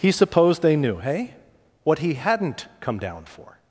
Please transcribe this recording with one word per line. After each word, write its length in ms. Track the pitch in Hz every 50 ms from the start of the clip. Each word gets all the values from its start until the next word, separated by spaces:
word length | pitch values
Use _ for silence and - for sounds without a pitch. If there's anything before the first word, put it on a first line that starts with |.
He 100 | - 190
supposed 520 | 185 - 202 - - 175 170 175 175 170 -
they 120 | 160 156
knew 220 | 151 139 120 101
hey? 380 | 85 98 135 147 190 247 - - - _ _ _ _ _ _ _ _ _
what 160 | 156 156 -
he 160 | 165 175 151
hadn't 500 | 127 127 202 226 214 196 156 113 - - - _ _
come 180 | - 127 113
down 280 | 98 98 92 85 82 80
for? 340 | - - - 82 - - _ _ _